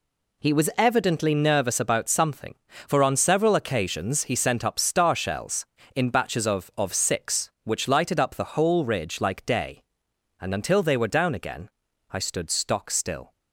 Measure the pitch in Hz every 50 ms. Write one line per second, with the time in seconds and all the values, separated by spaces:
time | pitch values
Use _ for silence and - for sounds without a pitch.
0 | _ _ _ _ _ _ _ _ - 147 147 147 156 180 - - 220 240 226 240
1 | 180 190 165 151 - 156 151 147 147 151 151 143 131 123 - - 120 - 117 113
2 | - - - - 165 156 135 - - - - _ _ _ - - - - - 143
3 | 139 135 135 - - - 180 202 214 220 196 156 - - 135 117 95 87 - 78
4 | 85 107 143 147 - - 127 - - 131 123 113 - 107 - - - - - 185
5 | 175 165 135 - - 98 78 65 57 50 - - - _ _ _ - - _ 135
6 | 127 123 123 131 - - - 123 104 110 101 95 - - _ - 104 87 - -
7 | - - 123 - _ - - - - - _ _ _ - 110 - - 123 135 147
8 | 170 - 175 151 135 - - - 98 - - 151 156 165 175 175 147 117 110 90
9 | 78 90 - - 110 98 95 - _ - 123 104 76 67 71 _ _ _ _ _
10 | _ _ _ _ _ _ _ _ 92 92 98 101 101 - 175 208 180 156 139 120
11 | 117 104 - 151 175 175 131 87 - 76 62 69 95 - _ _ _ _ _ _
12 | _ _ - 95 - - - 92 85 - - - - - 117 101 - - - -
13 | - - 82 65 - _ _ _ _ _